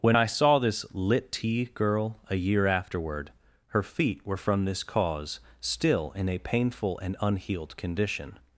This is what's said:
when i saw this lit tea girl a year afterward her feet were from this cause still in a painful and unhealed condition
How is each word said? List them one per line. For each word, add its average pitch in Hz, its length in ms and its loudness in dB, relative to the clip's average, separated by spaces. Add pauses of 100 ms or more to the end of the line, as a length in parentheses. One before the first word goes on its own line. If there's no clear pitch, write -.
when 113 160 6
i 117 120 6
saw 147 340 4
this 113 340 -2
lit 95 380 0
tea 117 320 -2
girl 107 540 -2 (120)
a 98 60 0
year 98 300 2
afterward 82 680 -2 (360)
her 104 140 2
feet 156 420 -2
were 98 120 -4
from 98 280 0
this 95 200 -4
cause 78 560 -2 (180)
still 95 560 0
in 95 140 -2
a 90 100 -2
painful 120 640 -2
and 92 200 -4
unhealed 95 560 -2
condition 87 640 -4 (180)